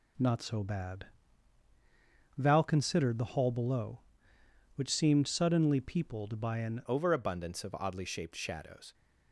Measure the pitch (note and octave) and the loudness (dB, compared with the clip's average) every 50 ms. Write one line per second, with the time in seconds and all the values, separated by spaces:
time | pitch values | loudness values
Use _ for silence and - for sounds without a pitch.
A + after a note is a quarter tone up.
0 | _ _ _ - B2+ B2+ A#2+ - - - A2+ G#2+ G2+ F#2+ G#2 G2 F#2 F#2 F#2 F#2+ | _ _ _ 0 0 0 0 0 -4 -6 -4 -4 -4 -4 -4 -6 -6 -8 -10 -12
1 | - - - _ _ _ _ _ _ _ _ _ _ _ _ _ _ _ _ _ | -14 -18 -20 _ _ _ _ _ _ _ _ _ _ _ _ _ _ _ _ _
2 | _ _ _ _ _ _ - - C3 C#3+ D3 D#3+ D#3 - E3 D3+ B2+ - - F3 | _ _ _ _ _ _ -8 2 4 6 6 6 6 4 2 2 2 2 2 2
3 | C#3+ A#2+ A#2 A2+ B2 - - C#3+ B2+ B2+ A#2+ B2 A#2 B2 C3 B2 G#2+ G#2 A2+ - | 4 4 2 0 -2 -2 0 0 0 2 0 0 -2 0 -2 -2 -4 -6 -10 -14
4 | _ _ _ _ _ _ - _ - _ _ - _ _ _ - C3 - - - | _ _ _ _ _ _ -20 _ -20 _ _ -20 _ _ _ -6 -4 -4 0 2
5 | E3 D3+ D3 D3 C#3 - - - F3 E3+ E3+ E3 D#3+ D3 C#3+ C3+ C3 - - F3 | 4 6 6 6 4 2 0 0 2 4 4 4 4 4 4 2 0 -2 -4 -4
6 | D#3 - A#2+ G#2+ G#2 G#2+ A2+ G#2+ A#2 A2+ A2+ A2+ A2+ A2+ A2+ A#2 - - B2 C#3+ | -4 -2 -6 -8 -6 -6 -6 -4 -4 -2 -2 -2 -4 -4 -6 -6 -4 -2 -2 0
7 | E3 F3+ E3 C3+ G#2 G#2 F2+ F2+ E2 E2+ F2 - - G2 - - F#2+ G2 F2+ F#2+ | 2 2 0 2 0 -4 -4 -2 -6 -6 -8 -8 -8 -8 -8 -4 -4 -4 -4 -6
8 | F#2 - - - E2 E2 - - - - F2 D#2+ - - - - - - _ _ | -8 -6 -6 -8 -8 -8 -8 -10 -8 -8 -8 -10 -12 -16 -20 -20 -20 -20 _ _
9 | _ _ _ _ _ _ | _ _ _ _ _ _